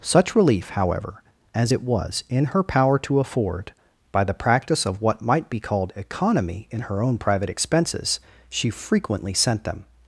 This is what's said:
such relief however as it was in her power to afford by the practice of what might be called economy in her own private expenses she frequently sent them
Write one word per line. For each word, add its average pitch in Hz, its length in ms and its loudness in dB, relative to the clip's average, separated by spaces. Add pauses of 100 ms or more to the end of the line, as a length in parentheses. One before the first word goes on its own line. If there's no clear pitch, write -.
such - 340 4
relief 139 360 4
however 92 500 -2 (320)
as 117 200 2
it 131 120 2
was 123 460 -2
in 135 180 0
her 185 160 0
power 135 360 4
to 139 200 0
afford 98 540 -2 (400)
by 98 100 4
the 98 120 0
practice 127 520 2
of 98 140 -4
what 110 200 0
might 120 280 0
be 113 100 -6
called 95 360 -2
economy 101 760 -2
in 107 120 -6
her 101 200 -4
own 123 160 0
private 101 300 0
expenses - 720 -2 (280)
she - 220 -2
frequently 101 600 -2
sent 110 320 0
them - 200 -8 (220)